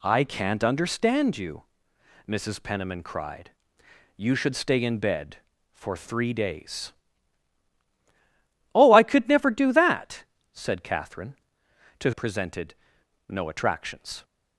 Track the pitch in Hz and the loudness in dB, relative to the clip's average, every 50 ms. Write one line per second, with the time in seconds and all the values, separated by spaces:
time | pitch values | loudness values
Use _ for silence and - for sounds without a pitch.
0 | - 95 107 127 143 - - - 101 95 107 107 113 113 131 147 170 170 - - | 0 0 0 0 0 -2 -4 -4 -2 -2 0 0 0 0 0 0 -4 -4 -4 0
1 | - 226 254 294 294 247 170 107 95 82 73 76 _ _ _ _ _ _ _ _ | 0 2 2 2 0 0 -2 -4 -8 -10 -10 -12 _ _ _ _ _ _ _ _
2 | _ _ _ - _ - 107 101 - 110 101 - _ - 104 98 95 92 92 87 | _ _ _ -20 _ -6 -6 -6 -4 -6 -8 -8 _ -6 -6 -6 -4 -6 -8 -10
3 | 82 - - 82 76 76 76 - 90 - _ _ _ _ _ _ _ - - - | -10 -8 -8 -8 -8 -8 -12 -14 -18 -20 _ _ _ _ _ _ _ -20 -20 -20
4 | _ _ _ - 101 117 131 - - 147 127 - - - 135 127 120 120 117 104 | _ _ _ -6 -2 -2 -2 0 -2 -4 -4 -4 -2 0 0 0 2 0 -2 0
5 | 107 104 87 76 73 71 - - _ _ _ _ _ _ _ _ - 104 92 - | 0 -2 -2 -2 -6 -12 -18 -20 _ _ _ _ _ _ _ _ -8 -8 -8 -8
6 | - - 117 117 120 120 120 113 107 92 78 78 73 - - - - - _ _ | -8 -6 -2 -2 -2 -2 -2 -2 -4 -4 -4 -10 -14 -14 -14 -12 -14 -14 _ _
7 | _ _ _ _ _ _ _ _ _ _ _ _ _ _ _ _ _ _ _ _ | _ _ _ _ _ _ _ _ _ _ _ _ _ _ _ _ _ _ _ _
8 | _ _ _ _ _ _ _ _ _ _ _ _ _ _ _ 220 277 262 214 220 | _ _ _ _ _ _ _ _ _ _ _ _ _ _ _ 6 8 10 10 10
9 | 220 - - 277 - - 294 285 - 269 220 - 277 262 240 311 349 349 - - | 8 8 2 2 4 4 2 4 4 2 2 2 0 4 6 4 4 4 2 -2
10 | - _ - - - _ _ _ _ _ _ - - - 101 85 - - 92 78 | -6 _ -18 -20 -20 _ _ _ _ _ _ -10 -4 -4 -4 -4 -2 -4 -4 -4
11 | 73 - - 82 92 123 139 _ _ _ _ _ _ _ _ _ _ - _ _ | -4 -10 -12 -12 -12 -12 -14 _ _ _ _ _ _ _ _ _ _ -20 _ _
12 | - 139 117 - - 113 95 104 92 85 - 92 85 - - _ _ _ _ _ | -2 -2 -2 0 -6 -4 -4 -4 -4 -4 -6 -10 -10 -10 -12 _ _ _ _ _
13 | _ _ _ _ _ - 95 98 87 78 78 - - 110 85 - - - - - | _ _ _ _ _ -8 -6 -4 -4 -4 -6 0 0 0 0 0 -8 -14 -14 -14
14 | _ - - - - _ _ _ _ _ _ | _ -16 -16 -16 -16 _ _ _ _ _ _